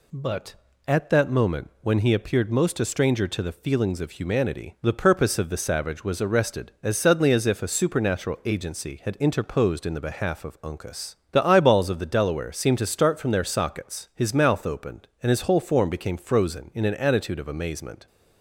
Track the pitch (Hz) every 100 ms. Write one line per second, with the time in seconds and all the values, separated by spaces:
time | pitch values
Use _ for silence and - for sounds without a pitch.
0 | _ 139 139 98 - - _ _ - 147
1 | - 151 143 127 107 76 - _ 104 110
2 | 117 107 - 131 107 117 170 - - -
3 | 135 117 95 - 87 - 139 131 104 87
4 | 82 - 87 117 120 67 57 _ 117 -
5 | 190 185 127 - 85 87 - 80 78 78
6 | 101 87 104 113 110 - - _ 110 107
7 | 170 165 151 120 110 101 92 - 180 127
8 | 107 90 - 80 - 107 87 76 76 67
9 | - - 147 139 110 - 104 80 87 80
10 | 78 - 92 78 78 - 78 76 65 -
11 | - - _ 139 165 185 143 104 92 87
12 | 85 113 101 78 62 - 135 123 107 -
13 | 160 156 135 104 87 - 80 - - -
14 | - - 117 135 147 101 95 71 73 57
15 | _ _ 123 123 - 180 - 143 92 87
16 | - 87 - 120 90 82 - 113 107 -
17 | 139 120 - 80 73 76 85 78 62 50
18 | - _ _ _